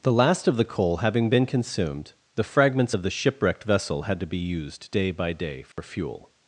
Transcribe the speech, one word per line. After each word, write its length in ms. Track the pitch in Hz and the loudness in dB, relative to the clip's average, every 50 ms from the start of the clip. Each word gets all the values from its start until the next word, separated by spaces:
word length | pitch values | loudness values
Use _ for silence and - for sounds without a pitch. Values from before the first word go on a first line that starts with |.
| - | 2
The 80 | 131 | 2
last 360 | 120 117 123 151 185 - - | 4 4 4 4 2 2 2
of 100 | - 135 | 0 2
the 80 | 113 113 | 2 0
coal 320 | - - - 98 85 87 | 0 0 0 2 2 2
having 320 | 80 117 110 104 120 117 110 | 2 0 0 2 2 2 4
been 160 | 123 127 127 | 4 2 2
consumed, 680 | 123 - 123 117 - - - 90 76 69 73 76 - _ _ _ _ _ | 2 0 -4 -4 -2 -2 -2 -2 -2 -4 -8 -10 -14 _ _ _ _ _
the 100 | - 110 | -6 -6
fragments 500 | - - 143 139 139 131 131 123 113 | 0 4 4 4 4 4 2 0 0
of 100 | - 98 | 0 -2
the 60 | 90 95 | -2 -4
shipwrecked 560 | - - - 135 131 - 107 90 85 - - | -4 0 0 0 2 4 2 2 2 0 0
vessel 380 | 107 104 95 - - 80 73 | 0 2 2 2 -2 -6 -4
had 180 | 76 98 98 85 | -2 -4 -4 -4
to 60 | 92 | -4
be 100 | 78 92 | -6 -6
used 560 | 90 87 87 87 82 76 69 - - - - | -6 -4 -4 -4 -4 -6 -8 -12 -16 -16 -4
day 220 | - 104 95 95 | -2 -2 0 0
by 200 | 87 90 90 85 | -2 -4 -4 -4
day 300 | 87 78 90 80 69 65 | -4 -6 -6 -8 -8 -10
for 200 | - _ _ - | -14 _ _ -16
fuel. 500 | - - - - 85 65 - - - _ _ _ _ | -14 -10 -8 -6 -6 -6 -8 -12 -16 _ _ _ _